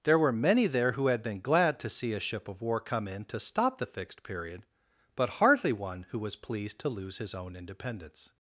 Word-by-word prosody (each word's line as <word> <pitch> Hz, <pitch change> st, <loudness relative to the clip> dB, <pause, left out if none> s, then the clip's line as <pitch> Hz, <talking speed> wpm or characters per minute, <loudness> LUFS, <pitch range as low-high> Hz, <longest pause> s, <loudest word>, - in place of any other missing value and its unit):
There 155 Hz, +1 st, +7 dB
were 155 Hz, -4 st, +5 dB
many 190 Hz, -, +5 dB
there 125 Hz, -8 st, +2 dB
who 135 Hz, +2 st, +1 dB
had 125 Hz, -3 st, +3 dB
been 110 Hz, -4 st, -6 dB
glad 155 Hz, -, +4 dB
to -, -, -5 dB
see 120 Hz, -3 st, -2 dB
a 105 Hz, -, -3 dB
ship 110 Hz, +1 st, -3 dB
of 100 Hz, -2 st, -11 dB
war 115 Hz, 0 st, 0 dB
come 110 Hz, -2 st, -3 dB
in 100 Hz, +2 st, -9 dB
to -, -, -7 dB
stop 255 Hz, +4 st, +1 dB
the -, -, -3 dB
Fixed -, -, -11 dB
Period, -, -, -9 dB, 0.5 s
but -, -, +1 dB
hardly 285 Hz, -2 st, +7 dB
one 95 Hz, -4 st, -6 dB
who -, -, -5 dB
was 105 Hz, -2 st, -5 dB
pleased 105 Hz, -3 st, -7 dB
to 150 Hz, -, -1 dB
lose 95 Hz, -6 st, -7 dB
his 105 Hz, -4 st, -5 dB
own 90 Hz, -1 st, -10 dB
independence. 90 Hz, -4 st, -11 dB
115 Hz, 225 wpm, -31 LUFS, 95-135 Hz, 0.5 s, There